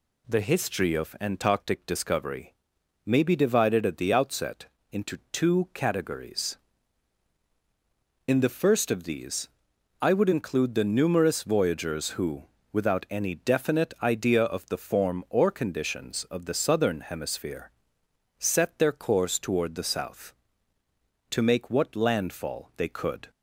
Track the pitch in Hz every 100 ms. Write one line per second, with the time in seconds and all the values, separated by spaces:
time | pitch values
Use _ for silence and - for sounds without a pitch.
0 | _ _ - 113 101 180 - - 92 80
1 | 78 - 104 95 107 101 - 95 - 87
2 | - 82 69 67 - _ _ _ _ _
3 | - 127 160 160 135 120 110 113 104 82
4 | 90 117 135 - 67 - - _ _ 101
5 | - - _ - 165 180 180 - 123 98
6 | 82 67 64 - - - _ _ _ _
7 | _ _ _ _ _ _ _ _ _ _
8 | _ _ - 135 123 - 190 214 - 98
9 | 82 69 64 - - _ _ _ _ _
10 | 151 190 190 160 - 131 127 110 104 113
11 | 160 170 160 - - 107 90 82 82 78
12 | - - 87 71 - _ _ 104 104 92
13 | - 104 98 85 - 131 - 156 165 -
14 | 120 117 117 117 113 92 - 90 - 104
15 | 95 90 - 113 185 - 110 80 76 -
16 | 64 - - 92 85 - - 160 135 78
17 | - 82 73 - 73 65 - _ _ _
18 | _ _ _ _ - - 170 - 156 -
19 | - 98 90 - - 92 85 82 - -
20 | - - - _ _ _ _ _ _ _
21 | _ _ _ - 117 120 - 123 147 107
22 | 113 113 90 - 78 60 - - 85 -
23 | 82 64 - _